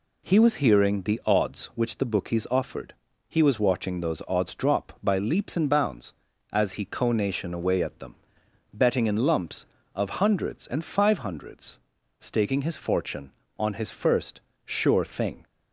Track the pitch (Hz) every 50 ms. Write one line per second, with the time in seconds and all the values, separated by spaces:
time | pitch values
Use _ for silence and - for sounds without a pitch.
0 | _ _ _ _ _ - 190 214 226 233 - - 143 120 104 101 101 101 101 101
1 | 90 104 107 113 _ 107 101 92 78 65 - - - - _ 117 117 - - -
2 | 135 120 107 101 - - 117 113 - - 127 131 127 - - - - - - _
3 | _ _ _ _ _ _ - 160 156 147 123 107 107 98 92 - - 95 90 90
4 | 85 82 82 - - - 92 90 92 - - - 127 139 143 - - - - _
5 | - 104 98 95 101 113 151 202 202 - - 170 160 135 151 147 131 82 62 58
6 | - - _ _ _ _ _ _ _ _ - 107 107 95 - - 101 _ - -
7 | 127 120 117 110 104 101 92 - - 90 87 87 85 92 92 92 82 78 - _
8 | 73 62 55 _ _ _ _ _ _ _ _ _ _ _ - 104 127 123 - 131
9 | 117 110 104 107 123 156 156 113 87 80 - - - _ _ _ _ _ _ -
10 | 101 95 - - 196 220 214 151 101 69 58 - - - - 151 160 - - -
11 | 202 214 214 - - 101 87 73 - - - _ - - - _ _ _ _ _
12 | _ _ _ _ - - - 113 104 - 135 143 131 160 165 - - - 101 87
13 | - - - 73 69 69 _ _ _ _ _ - 107 107 104 - 110 - - -
14 | - 165 123 90 - - - - _ _ _ _ _ - - - - 151 117 92
15 | 85 - - - 117 92 - - - _ _ _ _ _